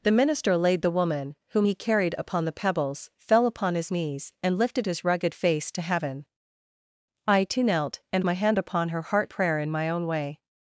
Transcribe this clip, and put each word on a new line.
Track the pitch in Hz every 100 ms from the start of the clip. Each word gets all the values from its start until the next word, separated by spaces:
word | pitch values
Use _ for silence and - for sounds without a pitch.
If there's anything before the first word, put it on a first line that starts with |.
The | 208
minister | 220 285 294 - 175
laid | 180 180
the | 175 175
woman | 170 147 139 - _
whom | 214
he | 202
carried | 190 - 214 175 -
upon | - 175
the | 165
pebbles, | - 202 175 139 139 - _
fell | - 220 240
upon | - 190
his | 170 165
knees, | 175 156 139 - _
and | 185 180
lifted | 247 -
his | 208 170
rugged | 175 175 175
face | - 175 156 -
to | -
heaven. | 165 175 156 135 - _ _ _ _ _ _ _ _ _ -
I | 196
too | 196 254
knelt, | 240 170 143 - _
and | 185
my | 185
hand | 185 214 208
upon | - 180 165
her | 165
heart | 160 202 -
prayer | - 180 156
in | 151
my | 156 160
own | 170 165
way. | 160 143 147 _ _